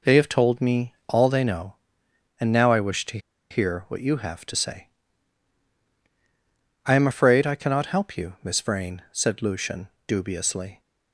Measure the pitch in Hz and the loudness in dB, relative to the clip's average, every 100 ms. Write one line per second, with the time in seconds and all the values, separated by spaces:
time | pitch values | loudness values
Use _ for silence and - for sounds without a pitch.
0 | - 139 147 - 120 120 123 123 120 _ | 6 4 4 2 2 2 0 0 -4 _
1 | - 113 131 135 123 87 98 - _ _ | -2 2 4 2 0 -4 -8 -18 _ _
2 | _ _ _ _ 117 117 120 113 101 95 | _ _ _ _ 0 4 4 4 0 -6
3 | - 110 _ _ _ - 95 87 - 98 | -8 -12 _ _ _ -2 -2 -4 -8 -8
4 | 131 147 104 85 - - - 95 _ _ | -4 -4 -6 -10 -8 -6 -6 -10 _ _
5 | _ _ _ _ _ _ _ _ _ _ | _ _ _ _ _ _ _ _ _ _
6 | _ _ _ _ _ _ _ _ - 135 | _ _ _ _ _ _ _ _ 2 4
7 | 139 - 135 123 147 143 143 139 147 190 | 2 4 4 6 2 -4 -2 -2 -2 -4
8 | 202 - 87 90 - - - 98 90 92 | -4 -8 -10 -10 -6 -4 -4 -4 -6 -10
9 | - - 113 104 107 95 - 92 95 _ | -12 -2 -2 -2 -4 -4 -6 -8 -12 _
10 | - 104 90 87 - 98 92 - _ _ | -4 -4 -4 -4 -4 -6 -10 -16 _ _
11 | _ | _